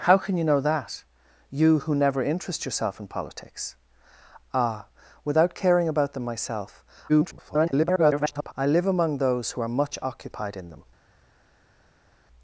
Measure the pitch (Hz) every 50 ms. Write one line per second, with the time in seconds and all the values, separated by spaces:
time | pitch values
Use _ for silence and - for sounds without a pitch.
0 | - - 185 190 - - 185 175 160 156 147 139 135 147 156 151 - - - -
1 | _ _ _ _ _ _ _ _ _ _ 139 139 156 160 160 151 - 156 147 143
2 | 143 139 131 135 117 131 160 175 - - 165 - - 135 - - 120 101 - -
3 | 104 98 - 98 80 - - - - - _ - - - - _ _ _ _ _
4 | _ _ - - - - - - _ _ - 131 123 117 110 104 - _ _ _
5 | - - - - _ 147 139 156 165 180 - - - 185 175 175 170 165 147 151
6 | 143 139 - 135 123 120 117 - - - 120 107 101 - - - _ _ - -
7 | - - 151 151 151 - - - - - - 151 160 - - 139 160 151 185 180
8 | 165 151 147 147 143 147 - 151 - - - - 135 143 147 170 175 196 185 175
9 | 170 160 147 131 135 131 123 123 117 - - 135 117 117 120 127 147 139 - -
10 | - 131 120 - - 123 - - 107 101 98 95 87 85 80 - - _ _ _
11 | _ _ _ _ _ _ _ _ _ _ _ _ _ _ _ _ _ _ _ _
12 | _ _ _ _ _ _ _ -